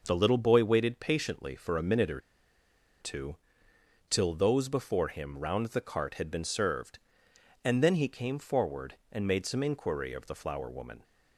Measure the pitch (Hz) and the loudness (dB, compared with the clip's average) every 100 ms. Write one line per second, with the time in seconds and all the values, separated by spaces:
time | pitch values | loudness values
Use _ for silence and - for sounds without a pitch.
0 | - 90 107 123 113 117 107 113 117 120 | 0 2 4 4 6 6 6 4 2 -4
1 | - 156 - 82 69 65 - 82 87 110 | -4 -2 -2 -8 -10 -10 -4 -2 0 2
2 | 92 65 _ _ _ _ _ _ _ _ | 2 -2 _ _ _ _ _ _ _ _
3 | - 71 69 - _ _ _ _ _ _ | -10 -8 -10 -12 _ _ _ _ _ _
4 | _ - 90 80 98 131 135 139 - 95 | _ 0 2 4 4 4 0 -4 0 0
5 | 76 - 71 69 76 98 113 - - 90 | 0 -4 -10 -6 -2 -2 -2 -4 -4 -4
6 | 71 - 82 85 80 - 98 67 - - | -4 -6 -6 -4 -4 0 0 0 -6 -18
7 | _ _ _ _ _ _ 127 123 156 180 | _ _ _ _ _ _ 0 4 4 4
8 | 135 - 123 143 - 135 87 69 67 - | 0 -2 -6 -6 -2 0 0 -4 -10 -16
9 | _ 107 98 95 - 120 143 143 - 73 | _ -4 0 0 0 -2 -2 -2 -2 -2
10 | 65 65 - - 78 69 64 64 60 57 | -4 -8 -10 -8 -6 -6 -8 -10 -12 -16
11 | - _ _ | -20 _ _